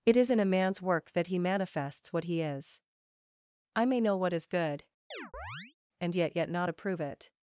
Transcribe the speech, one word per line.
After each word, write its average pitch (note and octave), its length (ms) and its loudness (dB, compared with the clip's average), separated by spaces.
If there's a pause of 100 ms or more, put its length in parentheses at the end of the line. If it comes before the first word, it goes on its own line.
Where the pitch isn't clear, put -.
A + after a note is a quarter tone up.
It A3+ 140 6
is B3 140 4
in A#3 80 4
a G3+ 60 2
man's F#3+ 360 2
work F3+ 300 -2
that F3 160 0
he F3+ 100 -2
manifests F3+ 720 -2
what E3 120 -2
he E3+ 180 -2
is. C#3+ 400 -6 (920)
I A3 100 4
may B3+ 160 2
know G#3 160 4
what F3+ 160 2
is E3 140 -2
good, D#3 380 -2 (1160)
and F3 140 -2
yet E3+ 200 0
yet E3 140 0
not F3 220 -2
approve F3+ 320 -4
it. - 320 -8 (160)